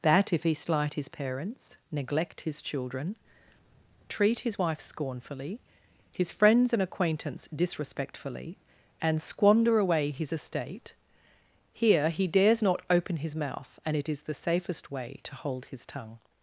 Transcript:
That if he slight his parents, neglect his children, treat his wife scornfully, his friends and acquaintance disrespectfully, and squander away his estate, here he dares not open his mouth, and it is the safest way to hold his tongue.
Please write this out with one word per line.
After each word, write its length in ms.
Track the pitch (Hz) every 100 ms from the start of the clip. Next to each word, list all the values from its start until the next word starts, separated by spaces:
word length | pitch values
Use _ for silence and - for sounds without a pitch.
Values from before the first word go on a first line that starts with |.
That 320 | 160 170 202
if 100 | 175
he 100 | 170
slight 420 | 156 - 151 147
his 140 | - 139
parents, 680 | - 135 131 175 269 - - _
neglect 500 | 151 127 147 170 -
his 200 | 165 143
children, 540 | - 139 127 131 156 220 _ _ _ _ _ _ _ _ _
treat 300 | - 208 233
his 200 | 240 202
wife 240 | 170 156
scornfully, 800 | - - 139 127 - 135 143 226 _ _ _ _ _
his 180 | - 180
friends 420 | - 208 240 247
and 80 | 208
acquaintance 680 | 185 - 170 156 147 123 -
disrespectfully, 1040 | 147 175 - 143 - 135 - 139 123 131 190 _ _ _ _
and 200 | 160 156
squander 580 | - - 202 220 226 226
away 320 | 190 160 147
his 220 | 135 151
estate, 640 | 160 - 147 123 190 - - _ _ _ _ _ _ _
here 360 | - 233 170 151
he 180 | 160 185
dares 380 | 190 202 226
not 200 | 202 180 _
open 280 | 175 - 165
his 180 | 156
mouth, 460 | 151 143 - 139 -
and 120 | 156 151
it 120 | 143
is 140 | 147
the 120 | -
safest 580 | 147 - 175 175 165 -
way 260 | 139 120 -
to 100 | -
hold 320 | 135 147 131 -
his 180 | 127
tongue. 340 | - 139 110 113 _ _